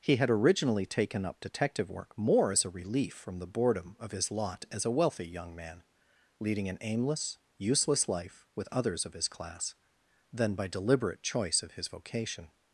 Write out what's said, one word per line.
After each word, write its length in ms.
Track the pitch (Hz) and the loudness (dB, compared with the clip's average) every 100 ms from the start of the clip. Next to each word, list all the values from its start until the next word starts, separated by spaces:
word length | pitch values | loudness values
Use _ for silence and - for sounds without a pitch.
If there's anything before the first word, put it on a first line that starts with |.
He 140 | - | 4
had 160 | 123 127 | 4 6
originally 560 | 110 131 190 135 104 95 | 6 6 6 2 2 0
taken 380 | - 104 104 | 0 0 0
up 140 | 92 - | -4 -6
detective 500 | - - 143 - 92 | -10 -2 -2 0 -4
work 260 | 92 - - | -6 -10 -2
more 340 | 110 240 127 | 4 4 4
as 140 | 95 | 2
a 60 | 95 | 0
relief 440 | 90 90 127 95 | -6 -2 0 -2
from 240 | - - 90 | -6 -10 -8
the 80 | 87 | -4
boredom 500 | 113 123 98 85 101 | 2 2 2 -4 -12
of 120 | 110 | -10
his 200 | 98 - | -4 -2
lot 320 | 107 101 - - | -2 -4 -6 -10
as 140 | 107 117 | -4 -2
a 40 | |
wealthy 380 | 123 165 - 85 | 2 2 0 -8
young 260 | 87 87 | -8 -10
man, 280 | 85 82 85 _ _ _ _ _ _ | -10 -12 -14 _ _ _ _ _ _
leading 300 | 107 104 95 | -2 0 -2
an 80 | 92 | -4
aimless, 560 | 110 110 127 151 - - _ _ | -2 0 0 -2 -6 -10 _ _
useless 500 | 101 143 - 143 - | 2 2 4 2 2
life 380 | 90 87 - _ - | -2 -4 -14 _ -8
with 120 | - | -2
others 320 | 127 117 85 | 0 0 -2
of 80 | 87 | -6
his 160 | 85 - | -4 -6
class, 460 | - 85 85 - - _ _ _ _ _ | -4 -10 -8 -10 -10 _ _ _ _ _
than 220 | 120 110 | 2 2
by 140 | 98 95 | 2 -2
deliberate 540 | 95 101 135 107 - | -2 4 4 4 -4
choice 400 | - 127 92 - | -4 -2 0 0
of 100 | - | -2
his 140 | - 85 | -10 -10
vocation. 640 | 85 - 117 113 - 80 _ _ | -10 -8 -6 -6 -8 -12 _ _